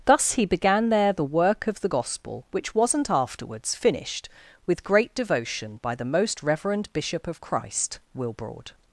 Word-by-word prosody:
Thus 275 +3 +7
he 235 -5 +2
began 195 +5 +3
there 205 -2 +5
the 165 - -2
work 170 +10 +2
of 220 - -2
the 200 - 0
Gospel - - -4
which - - -4
wasn't 245 +6 +3
afterwards - - -1
finished 470 - -1 0.4
with 175 -2 0
great 210 +4 +4
devotion 115 - -2
by 120 -1 -2
the 120 - -8
most 195 - 0
reverend 200 +8 -1
bishop 160 +3 -3
of 170 -2 -7
Christ, - - -2 0.2
Wilbrord. 120 -4 -8
195 Hz, 160 wpm, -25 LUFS, 150-220 Hz, 0.4 s, Thus